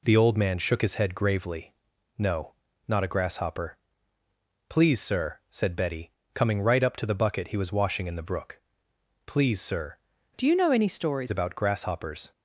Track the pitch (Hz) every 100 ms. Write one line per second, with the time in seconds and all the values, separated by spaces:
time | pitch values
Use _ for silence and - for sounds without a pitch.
0 | - 110 117 107 98 90 - 120 104 -
1 | 101 90 101 98 92 82 - _ _ _
2 | _ - 101 82 76 _ _ _ - 104
3 | 95 98 90 - 85 - 85 - _ _
4 | _ _ _ _ _ _ _ 156 165 123
5 | - 95 78 - _ - 98 87 90 82
6 | 82 _ _ - 117 104 101 127 127 -
7 | 110 101 110 - 90 104 92 104 101 -
8 | 90 85 82 87 - - _ _ _ _
9 | _ _ - 143 135 104 - 90 73 -
10 | _ _ _ - 262 349 349 247 208 -
11 | 160 139 123 95 90 - 101 101 - 85
12 | 80 76 - _